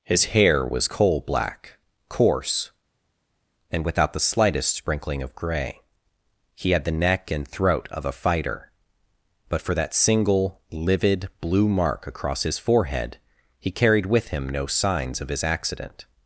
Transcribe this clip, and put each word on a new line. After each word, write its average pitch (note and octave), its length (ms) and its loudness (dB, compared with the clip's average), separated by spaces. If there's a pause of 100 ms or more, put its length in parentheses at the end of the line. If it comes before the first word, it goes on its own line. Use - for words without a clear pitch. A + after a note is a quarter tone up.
His - 220 0
hair E2 400 4
was B1 220 -2
coal F2 360 2
black, - 560 -6 (300)
coarse, - 640 0 (1000)
and E2 140 -2
without D#2+ 300 0
the D#2 60 -6
slightest - 560 0
sprinkling D2 460 -4
of B1+ 140 -10
grey. D#2 460 -4 (720)
He - 180 0
had D#2+ 120 2
the D#2+ 80 -2
neck F2 380 0
and C#2+ 160 -4
throat F2+ 460 0
of D2+ 140 -8
a C2+ 60 -4
fighter. D2+ 600 -2 (800)
But E2 120 -2
for F#2 120 -2
that D#2 200 -2
single, G2 760 2
livid, F#2 580 0 (120)
blue F#2+ 280 2
mark F2 380 0
across - 380 -6
his D#2 140 -4
forehead, C2+ 600 0 (420)
he F2+ 120 -4
carried A2 340 4
with A2+ 220 0
him C#2 200 -4
no C#2 180 -4
signs C#2 540 -2
of - 80 -8
his C#2+ 160 -4
accident. - 640 -6 (200)